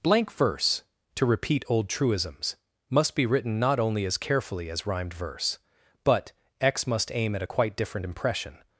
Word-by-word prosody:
Blank 220 +1 +4
verse, - - +2 0.3
to 135 - +2
repeat 125 +5 +2
old 110 -4 +1
truisms, 95 - 0 0.3
must 150 +4 +3
be 140 -5 +3
written 115 -3 +1
not 130 +2 +3
only 110 -2 +1
as 95 +1 +1
carefully 100 - -2
as 85 +5 -5
rhymed 90 -3 -3
verse, 85 -1 -3 0.4
but - - +3 0.3
x 135 0 +2
must 115 -4 0
aim 110 -3 0
at 95 - -4
a - - -2
quite 110 +1 0
different 105 -3 -4
impression. 90 -1 -3
110 Hz, 170 wpm, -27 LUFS, 95-130 Hz, 0.4 s, Blank